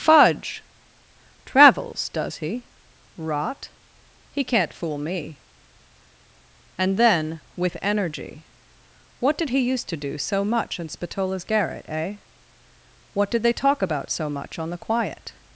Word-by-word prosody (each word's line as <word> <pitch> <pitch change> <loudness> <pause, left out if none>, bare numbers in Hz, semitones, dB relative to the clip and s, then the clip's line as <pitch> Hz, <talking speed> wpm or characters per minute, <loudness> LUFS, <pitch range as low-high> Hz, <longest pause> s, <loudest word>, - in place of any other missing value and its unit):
"Fudge! 315 -1 +6 0.8
Travels, 285 +1 +7
does - - -4
he? 205 +10 -5 0.5
Rot! 160 - -4 0.6
He 280 - -1
can't 240 -3 +1
fool 155 -4 -5
me. 155 -1 -6 1.3
And 190 +1 +1
then," 165 -9 +3 0.2
with 180 0 -2
energy, 200 -5 -3 0.7
"what 285 +4 +2
did 320 -6 -2
he 270 - +3
used 255 -1 0
to 170 - -2
do 145 0 -6
so 195 +7 -1
much 225 -2 -1
in 170 - -6
Spatola's 185 +3 -4
garret, 215 -2 -1
eh? 160 +6 -4 1.0
What 205 -1 +1
did 235 -2 0
they 235 0 +4
talk 275 -1 +2
about 155 -7 -2
so 155 - -2
much 145 -1 -7
on 165 0 -5
the 175 - -6
quiet? 230 +4 -3
190 Hz, 135 wpm, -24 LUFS, 160-235 Hz, 1.3 s, Travels